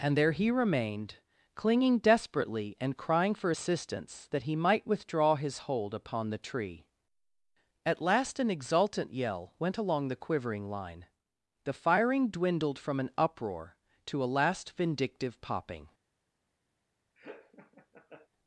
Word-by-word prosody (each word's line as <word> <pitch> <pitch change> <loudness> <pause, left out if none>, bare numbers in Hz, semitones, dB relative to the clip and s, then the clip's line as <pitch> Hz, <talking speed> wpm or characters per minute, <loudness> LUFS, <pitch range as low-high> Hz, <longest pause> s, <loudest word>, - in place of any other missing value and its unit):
And 145 0 +2
there 150 +2 +6
he 200 +8 +1
remained, 115 - 0 0.4
clinging 240 +3 +4
desperately 110 - +3
and 130 +1 -3
crying 170 +7 +2
for 185 -4 -1
assistance 170 +1 -3
that 145 -2 -1
he 155 0 -2
might 180 +8 +3
withdraw 155 -7 +3
his 145 -2 -4
hold 115 -7 -4
upon 110 0 -5
the 110 - -4
tree. 95 - -7 1.0
At 165 -1 0
last 220 +12 +3
an 255 -5 +2
exultant 175 - +1
yell 115 -8 -4
went 180 +5 -1
along 165 -11 0
the 130 -2 -6
quivering 115 -10 -3
line. 90 -4 -9 0.6
The 140 - -3
firing 235 - +4
dwindled 170 - 0
from 140 -3 -3
an 130 -1 -3
uproar 110 - -2 0.3
to 145 - -3
a 125 0 -1
last 145 +7 +2
vindictive 135 -7 -3
popping. 80 -3 -7
150 Hz, 130 wpm, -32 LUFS, 115-180 Hz, 1.0 s, there